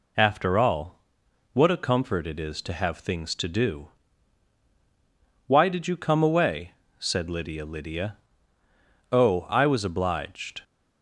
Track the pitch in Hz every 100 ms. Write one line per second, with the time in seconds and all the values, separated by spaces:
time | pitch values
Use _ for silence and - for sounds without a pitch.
0 | _ - 107 - 95 95 120 80 82 -
1 | _ _ _ _ _ 123 170 175 - 123
2 | 131 92 80 78 78 78 - 82 92 80
3 | - 87 80 - 90 85 120 76 82 _
4 | _ _ _ _ _ _ _ _ _ _
5 | _ _ _ _ - 139 185 180 165 175
6 | - 156 156 165 147 76 85 _ _ _
7 | - 92 85 85 76 78 76 80 76 80
8 | 101 101 _ _ _ _ _ _ _ _
9 | _ 127 120 90 - 120 147 131 98 87
10 | 90 80 73 - - - - _ _ _